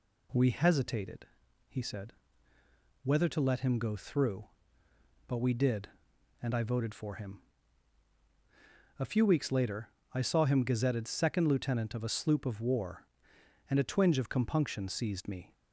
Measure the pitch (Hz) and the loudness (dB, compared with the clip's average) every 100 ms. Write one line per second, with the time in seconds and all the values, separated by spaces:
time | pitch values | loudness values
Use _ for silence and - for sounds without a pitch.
0 | _ _ _ 127 127 - 170 156 123 113 | _ _ _ 2 2 4 2 4 0 -4
1 | 98 - - _ _ _ _ 131 117 104 | -6 -10 -18 _ _ _ _ -6 -6 -8
2 | 104 _ _ _ _ _ _ _ _ _ | -12 _ _ _ _ _ _ _ _ _
3 | 127 151 170 160 131 127 131 120 110 104 | 0 2 2 2 0 0 0 0 -2 -6
4 | - 143 131 95 - _ _ _ _ _ | -4 0 0 -2 -12 _ _ _ _ _
5 | _ _ - 123 127 120 135 107 101 _ | _ _ -6 -2 0 2 0 0 -8 _
6 | _ _ _ _ 120 120 110 123 113 - | _ _ _ _ -4 -2 0 -2 -2 -6
7 | 107 98 101 95 _ _ _ _ _ _ | -10 -8 -10 -12 _ _ _ _ _ _
8 | _ _ _ _ _ _ - - _ - | _ _ _ _ _ _ -20 -20 _ -10
9 | 127 208 220 165 - 131 120 104 117 _ | -2 2 4 4 2 0 0 -4 -10 _
10 | _ 131 127 165 147 139 120 117 127 117 | _ -4 0 2 4 4 2 2 2 0
11 | 110 - 160 - 160 135 - 120 110 117 | -4 -2 0 2 2 2 0 -2 -2 -4
12 | 110 - - 151 127 107 117 127 92 87 | -6 -2 0 0 0 -2 0 0 -2 -10
13 | _ _ _ - _ _ _ 139 135 - | _ _ _ -20 _ _ _ 0 2 2
14 | 185 135 120 131 120 156 143 - 95 - | 4 4 0 -2 0 0 0 -4 -6 -4
15 | 110 95 - 92 - _ _ | -4 -4 -6 -10 -12 _ _